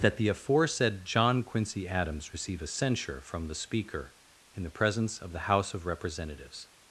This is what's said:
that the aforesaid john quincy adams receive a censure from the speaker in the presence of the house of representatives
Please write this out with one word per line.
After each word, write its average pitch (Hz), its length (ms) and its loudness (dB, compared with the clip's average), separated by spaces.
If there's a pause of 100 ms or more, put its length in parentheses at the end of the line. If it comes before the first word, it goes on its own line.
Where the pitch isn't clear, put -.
that 110 160 4
the 104 120 2
aforesaid 117 760 2
john 120 380 4
quincy 104 440 -2
adams 82 460 -2
receive 87 300 -6
a 78 40 -6
censure 113 540 -2
from 82 260 -6
the 78 60 -6
speaker - 640 -4 (400)
in 95 80 -4
the 82 80 -6
presence 110 480 2
of 90 120 -12
the 85 100 -6
house 98 340 2
of 87 100 -8
representatives 80 840 -6 (200)